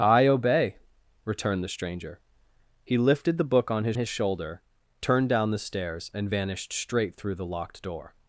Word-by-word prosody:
"I 115 +5 +8
obey," 130 -3 +4 0.5
returned 105 -3 -1
the 90 - -6
stranger. 90 -1 -7 0.6
He 125 - +1
lifted 145 +7 +3
the 170 - +3
Book 125 -5 +3
on 110 -1 0
his 115 0 -1
his 120 -2 -1
shoulder, 95 -3 -3 0.4
turned 130 0 +3
down 110 -3 +3
the 105 - -1
stairs 90 -4 -6
and 100 -1 -4
vanished 100 -1 -3
straight 110 -7 -1
through 100 -2 -5
the 95 - -7
locked 85 -1 -8
door. - - -10
110 Hz, 175 wpm, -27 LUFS, 95-125 Hz, 0.6 s, I